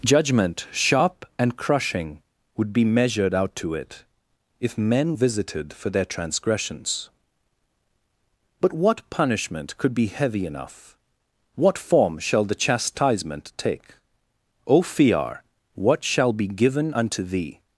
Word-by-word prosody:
Judgment 125 - +3
sharp - - +2
and 120 -1 +1
crushing 90 - -2 0.4
would 110 -2 -2
be 120 - +4
measured 110 -4 +2
out 95 0 -1
to 80 - -5
it - - -11 0.6
if 120 -1 -4
men 120 +8 +1
visited 105 - -2
for - - -7
their - - +1
transgressions. 90 +6 -3 1.5
But 185 - +2
what 205 +8 +1
punishment 105 - -2
could 135 -3 0
be 115 -2 +1
heavy 110 -3 -2
enough? 70 -6 -12 0.6
What - - +3
form 80 - +3
shall 105 +6 +1
the 105 0 -3
chastisement 110 - 0
take? - - -5 0.7
O - - +6
fiar, - - +2 0.3
what - - +2
shall 120 -2 +3
be 105 -2 -2
given 135 +10 +1
unto 115 -4 -1
thee 90 -3 -6
110 Hz, 125 wpm, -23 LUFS, 95-125 Hz, 1.5 s, O